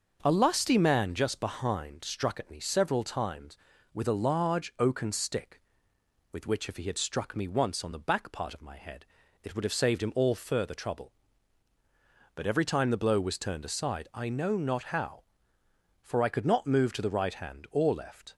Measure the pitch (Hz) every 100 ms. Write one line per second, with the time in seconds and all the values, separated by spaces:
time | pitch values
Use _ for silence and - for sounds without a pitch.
0 | _ _ 143 175 269 - - 240 165 131
1 | 95 87 135 - 110 - 127 98 73 73
2 | - - 123 - - 76 - 190 196 131
3 | 113 - 104 76 71 - _ _ _ 107
4 | 113 104 123 160 170 170 - - 123 127
5 | 110 - - - - - _ _ _ _
6 | _ _ _ 87 107 107 - - 95 -
7 | - - 110 107 95 107 117 - 85 80
8 | - 196 - - 85 - 76 69 85 69
9 | - _ _ _ - 95 104 - 123 113
10 | 107 127 131 113 - 127 92 - - 98
11 | 64 _ _ _ _ _ _ _ _ _
12 | _ _ _ - 95 117 160 143 127 113
13 | 113 104 92 - - 82 73 - 147 85
14 | - 120 120 123 175 208 139 127 - 170
15 | 95 - _ _ _ _ _ _ _ _
16 | - 123 117 - 117 240 143 135 127 -
17 | 101 98 95 - 76 69 73 143 156 85
18 | 62 - -